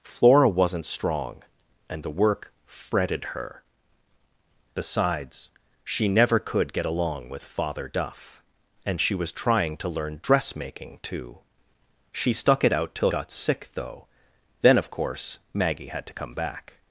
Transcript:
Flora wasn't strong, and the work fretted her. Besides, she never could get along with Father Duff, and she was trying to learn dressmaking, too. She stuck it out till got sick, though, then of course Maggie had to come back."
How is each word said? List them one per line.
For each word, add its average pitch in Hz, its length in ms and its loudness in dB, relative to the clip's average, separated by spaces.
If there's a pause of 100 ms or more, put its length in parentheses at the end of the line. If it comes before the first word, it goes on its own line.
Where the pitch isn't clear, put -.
Flora 131 460 6
wasn't 87 360 2
strong, 71 580 -4 (460)
and 80 140 -8
the 80 60 -4
work 101 440 0 (120)
fretted 92 680 -2
her. - 300 -10 (1080)
Besides, 87 760 -2 (340)
she - 240 0
never 113 320 4
could 92 340 -2
get 85 120 -2
along 82 440 -2
with 67 140 -10
Father 73 440 -6
Duff, - 540 -8 (440)
and 92 160 -2
she - 120 0
was 87 180 -2
trying 90 460 0
to 92 120 -4
learn 78 320 -4
dressmaking, 71 800 0
too. 64 380 -8 (720)
She - 220 0
stuck - 300 4
it 113 100 4
out 80 220 -2
till 98 160 2
got 80 220 -4
sick, - 420 -2
though, - 340 -10 (540)
then 123 160 8
of - 120 -2
course - 500 -6 (140)
Maggie 80 340 -2
had 73 180 -10
to - 80 -14
come 62 200 -10
back." - 420 -8 (140)